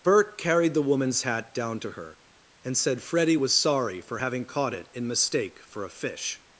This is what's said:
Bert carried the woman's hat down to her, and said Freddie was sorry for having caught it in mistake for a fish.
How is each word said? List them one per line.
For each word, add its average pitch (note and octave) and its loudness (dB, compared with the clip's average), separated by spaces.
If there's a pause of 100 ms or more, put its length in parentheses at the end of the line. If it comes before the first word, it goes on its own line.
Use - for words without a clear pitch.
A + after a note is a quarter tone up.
Bert G3+ 4
carried E3+ 2
the D3+ 4
woman's C3+ 2
hat A2+ -4
down A2+ -4
to G2+ -8
her, D#2+ -14 (460)
and B2+ -4
said B2+ 0
Freddie E3 2
was C3+ 2
sorry B2 2
for A2+ -10
having B2 -2
caught B2+ -2
it F2 -12
in A#2+ -6
mistake A#2+ -2
for - -10
a F#2 -8
fish. - -8 (180)